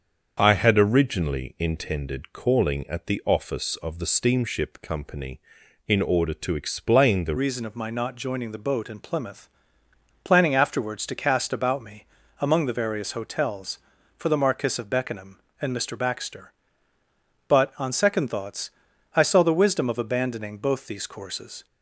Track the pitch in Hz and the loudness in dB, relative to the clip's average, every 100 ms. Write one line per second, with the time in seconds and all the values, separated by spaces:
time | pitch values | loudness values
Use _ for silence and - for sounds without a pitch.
0 | _ _ _ - 104 101 117 104 104 127 | _ _ _ 2 4 6 4 6 6 4
1 | 135 95 78 67 64 - 82 80 - 76 | 2 0 -2 -2 -6 -4 -2 -2 -4 -4
2 | 67 67 - - - 127 85 71 - 82 | -4 -8 -10 -4 2 2 2 -2 -4 -8
3 | - 101 - 90 - 69 - - 78 82 | -4 -2 2 0 0 -6 -6 -6 -8 -6
4 | 87 - 120 127 117 - 76 - - 78 | -4 0 0 0 -2 -4 -6 -8 -6 -6
5 | 71 73 65 62 _ - _ _ - 101 | -6 -8 -8 -10 _ -20 _ _ 0 2
6 | 95 87 82 78 - 78 - - - 120 | 4 2 2 -2 -4 -4 -4 -8 4 4
7 | 139 95 82 76 139 123 113 113 113 120 | 6 2 0 -2 -2 -4 -10 -8 -6 -4
8 | 123 120 131 127 117 107 113 131 107 107 | -6 -6 -6 -6 -6 -6 -4 -4 -4 -12
9 | - 165 107 98 - _ _ _ _ _ | -6 -6 -6 -12 -20 _ _ _ _ _
10 | _ _ - 180 170 135 147 - 107 107 | _ _ 4 4 6 4 4 2 -4 -8
11 | - 123 147 127 - 120 127 135 107 107 | -8 -2 0 0 0 -2 0 -2 -6 -18
12 | _ _ _ _ 143 165 139 120 113 107 | _ _ _ _ 2 2 2 -2 -2 -4
13 | 101 117 110 - 135 101 95 - _ _ | -6 -8 -8 -4 -4 -4 -12 -16 _ _
14 | _ _ 165 151 135 127 135 - 104 127 | _ _ 0 2 2 2 -2 -4 -2 -2
15 | 123 101 98 95 _ _ 135 123 - 110 | -2 -10 -12 -20 _ _ -4 -4 -6 -4
16 | 127 123 - - - _ _ _ _ _ | -4 -4 -10 -14 -20 _ _ _ _ _
17 | _ _ _ _ _ 139 131 - 131 127 | _ _ _ _ _ 4 4 -2 -6 2
18 | 202 196 135 107 98 - - _ _ _ | 2 2 -2 -4 -6 -10 -14 _ _ _
19 | _ - 147 190 165 160 202 165 127 113 | _ 2 6 6 6 4 2 2 -2 -2
20 | 110 123 127 113 107 104 139 135 - 101 | -2 -2 -2 -4 -10 -6 -4 -4 -6 -10
21 | - - 95 - 107 - _ _ | -10 -12 -12 -12 -12 -18 _ _